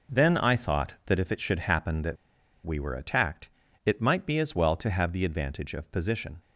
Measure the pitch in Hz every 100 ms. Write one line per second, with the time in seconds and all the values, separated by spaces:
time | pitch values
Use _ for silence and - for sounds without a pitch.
0 | - 127 160 175 120 123 - 73 69 -
1 | - 92 92 - - 87 - 80 85 80
2 | 80 - _ _ _ _ 82 76 71 65
3 | - 127 87 - - _ _ _ - 104
4 | 117 180 - 151 156 90 80 82 113 95
5 | 87 92 90 78 71 71 73 73 - 98
6 | 87 113 - 85 _